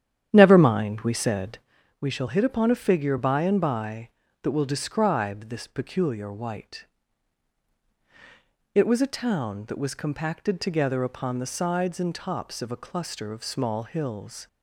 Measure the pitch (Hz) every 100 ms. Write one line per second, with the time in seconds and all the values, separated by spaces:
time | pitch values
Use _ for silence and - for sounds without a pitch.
0 | _ _ _ 208 190 185 143 107 107 107
1 | 117 117 127 101 104 - _ _ _ _
2 | 143 - 127 156 254 233 226 240 - 180
3 | 143 135 131 139 175 202 160 113 107 110
4 | 117 _ _ _ 151 147 135 139 - -
5 | 214 139 101 104 110 120 - - - 190
6 | 170 110 104 101 117 104 - - - _
7 | _ _ _ _ _ _ _ _ _ _
8 | _ - - - _ _ _ 202 196 240
9 | 269 - 247 185 113 101 107 - 139 -
10 | 156 135 160 165 - 185 202 160 139 127
11 | 127 - 131 123 127 - 175 175 180 170
12 | 175 160 - 143 - - 113 120 - 180
13 | 160 - 104 113 - - 120 110 117 165
14 | 139 104 107 - - _